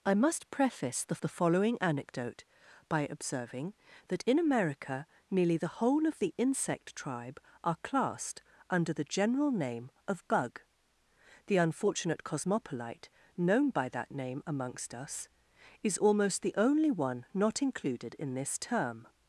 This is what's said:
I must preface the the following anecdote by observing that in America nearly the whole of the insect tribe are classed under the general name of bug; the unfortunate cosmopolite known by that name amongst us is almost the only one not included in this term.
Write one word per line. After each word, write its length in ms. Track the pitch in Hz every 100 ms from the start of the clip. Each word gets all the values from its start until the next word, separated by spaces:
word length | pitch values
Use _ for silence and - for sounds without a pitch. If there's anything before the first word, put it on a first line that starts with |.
I 120 | 240
must 340 | 202 285 330 -
preface 560 | - 269 - 127 -
the 160 | - 160
the 160 | 156
following 420 | - 170 175 214 240
anecdote 640 | 180 143 - - 120 - - _ - - _
by 200 | 160 143
observing 640 | - - 135 120 127 165 - - - -
that 140 | 175 -
in 100 | 285
America 720 | 330 254 - - - 131 - _ _
nearly 280 | 190 175 165
the 260 | 151 -
whole 240 | 233 294 311
of 140 | -
the 120 | 180 -
insect 560 | 254 269 - 147 -
tribe 460 | - 151 120 120 143 _ -
are 140 | 175 165
classed 580 | - 269 165 117 - - _ - -
under 220 | 180 165
the 100 | 160
general 480 | 143 - 208 262 294
name 400 | 226 131 117 123 _ -
of 160 | 190 _
bug; 320 | 202 123 - _ _ _ _ _ _ - - -
the 100 | 190
unfortunate 680 | 165 - 208 - 175 143
cosmopolite 840 | - 151 180 214 - 123 117 - - _ _ -
known 340 | 175 220 285
by 180 | - 127
that 240 | 123 -
name 320 | 139 127 135 -
amongst 480 | 143 127 - -
us 340 | 120 143 - - _ _ _ - -
is 160 | 220 -
almost 440 | 208 208 202 -
the 120 | 208 -
only 360 | 233 302 311
one 340 | 190 135 123 123
not 260 | 190 214 -
included 540 | 277 - 151 120 117
in 200 | - 143
this 220 | 127 139 -
term. 520 | - 233 131 113 - _